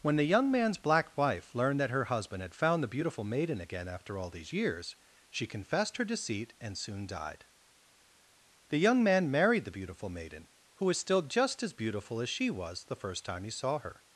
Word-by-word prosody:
When 150 0 +3
the 150 - +5
young 215 - +5
man's 230 -7 +3
black 160 +1 +3
wife 145 -2 0
learned 130 +3 +2
that 140 -3 +1
her 135 0 +1
husband 110 -5 -3
had 95 -3 -10
found 160 0 +3
the - - -1
beautiful 145 -3 -3
maiden 135 - -1
again 90 +1 -8
after 90 +3 -9
all 90 -2 -6
these 80 -3 -12
years - - -2 0.3
she - - -3
confessed 205 - -2
her 245 - +1
deceit 120 - -4
and 105 -6 -8
soon 100 -2 -6
died. 85 -6 -9 1.2
The 150 - +1
young 230 +8 +7
man 185 -7 +5
married 200 - +5
the - - -11
beautiful 95 +2 -9
maiden 80 -2 -12 0.3
who 195 - -3
was 180 -2 +3
still 190 -1 +3
just 255 - +1
as 215 -8 -3
beautiful 110 0 -4
as 120 - -2
she 255 - +1
was 90 - -7
the - - -6
first - - -7
time 90 +1 -6
he 110 - -9
saw 130 +6 -1
her. - - -13
135 Hz, 210 wpm, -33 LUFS, -, 1.2 s, young